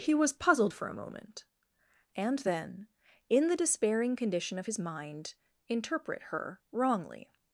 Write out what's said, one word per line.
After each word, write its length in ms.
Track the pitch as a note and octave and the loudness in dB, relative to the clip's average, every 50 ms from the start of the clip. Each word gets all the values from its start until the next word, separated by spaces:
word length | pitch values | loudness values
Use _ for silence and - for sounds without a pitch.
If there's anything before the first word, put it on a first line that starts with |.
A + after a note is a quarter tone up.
He 140 | - D4+ D4+ | 4 4 4
was 180 | D4+ D4+ C#4+ - | 4 4 2 2
puzzled 400 | _ - F4+ E4 A#3+ G#3 G3 | _ 4 4 6 6 4 2
for 160 | - - - | 0 -6 -8
a 60 | G2+ - | -8 -8
moment, 500 | G#2 G#2 - - - - - - - - _ _ _ _ _ _ _ _ _ _ _ _ _ _ | -8 -10 -10 -12 -14 -16 -16 -18 -18 -18 _ _ _ _ _ _ _ _ _ _ _ _ _ _
and 220 | - G3 A#3 C#4 C4+ | -4 -2 0 -2 0
then, 480 | - G3 F3 D#3+ D#3 D3+ - F#3 G#3 _ _ _ _ - - _ _ _ | 0 0 0 0 -4 -8 -12 -14 -16 _ _ _ _ -20 -20 _ _ _
in 180 | A3+ C4+ D#4 | 6 6 6
the 80 | E4+ F4 | 6 2
despairing 600 | F4 F4 D#4 - - A3+ G#3+ A3 A3+ A#3+ B3 B3+ | 2 2 0 2 2 2 2 2 2 2 0 0
condition 440 | - B3 G#3+ F3 F3 - - G3+ F#3 | 0 0 0 0 0 -2 -2 -6 -6
of 80 | F#3 | -6
his 120 | - G#3+ | -6 -6
mind 580 | - F3 E3+ D#3+ D3+ D3 D3+ D3+ D3+ D#3 - - _ _ _ _ _ _ _ | -4 -4 -6 -6 -8 -10 -10 -10 -10 -12 -12 -16 _ _ _ _ _ _ _
interpret 540 | A#3 A#3 A3 - D#4+ D4+ - - - - - | -4 -4 -2 -2 -4 -4 -4 -6 -8 -8 -8
her 380 | - - D#3 - - F#3+ - _ _ - | -6 -6 -6 -6 -6 -12 -14 _ _ -2
wrongly. 560 | A3+ B3+ C4 A#3+ F#3+ E3 C2+ A1+ G#1+ G1+ _ _ _ _ _ | 0 2 2 2 0 -2 -8 -12 -14 -16 _ _ _ _ _